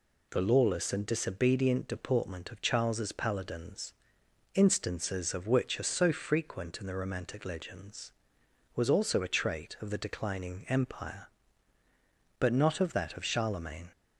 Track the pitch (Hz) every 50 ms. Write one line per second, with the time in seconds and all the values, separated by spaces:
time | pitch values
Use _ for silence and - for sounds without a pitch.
0 | _ _ _ _ _ _ - 95 92 101 123 135 127 104 90 87 - - - 101
1 | 104 - - - - 107 95 - 127 127 131 127 131 131 123 127 131 - 117 -
2 | - - 131 117 - - 95 87 87 - 107 - - - - 117 117 117 113 110
3 | 110 98 - - - 117 104 95 90 - 87 85 85 87 98 - - - _ _
4 | _ _ _ _ _ _ _ _ _ _ _ 190 202 185 - - - 95 90 82
5 | - - 95 92 85 - - 90 90 107 123 123 95 - - - 98 - - -
6 | 180 175 147 - - - 151 160 160 - - 101 87 82 - - 98 95 92 95
7 | 92 95 95 90 87 - - 104 - 95 87 80 - - - 95 95 101 - -
8 | - - _ _ _ _ _ _ _ _ _ _ _ _ _ - 120 113 147 196
9 | 214 - - 104 92 87 - - - 107 87 78 80 - - - 110 104 101 98
10 | - 101 - - 110 104 95 95 92 90 90 95 - - 127 131 127 - - -
11 | 87 82 87 101 - - _ _ _ _ _ _ _ _ _ _ _ _ _ _
12 | _ _ _ _ _ _ _ _ 131 120 117 131 147 156 - - 190 165 - 98
13 | 82 82 - - - - - 120 113 110 101 87 82 80 76 85 85 87 _ _
14 | _ _ _